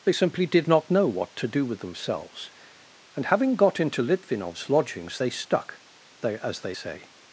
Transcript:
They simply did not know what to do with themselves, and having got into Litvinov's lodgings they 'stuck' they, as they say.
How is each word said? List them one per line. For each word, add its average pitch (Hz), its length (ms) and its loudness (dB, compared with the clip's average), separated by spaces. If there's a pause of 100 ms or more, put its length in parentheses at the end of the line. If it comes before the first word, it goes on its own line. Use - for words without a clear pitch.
They 185 100 4
simply 180 340 2
did 160 220 2
not 160 220 4
know 185 180 4
what 90 300 -2
to 131 100 -4
do 139 180 0
with 117 140 -6
themselves, - 720 -8 (640)
and 139 100 -4
having 254 300 2
got 190 240 4
into 151 220 0
Litvinov's 120 680 -4
lodgings 123 500 0
they 127 140 -2
'stuck' - 500 -4 (400)
they, 113 180 -2
as - 220 -6
they 95 140 -8
say. - 380 -12 (240)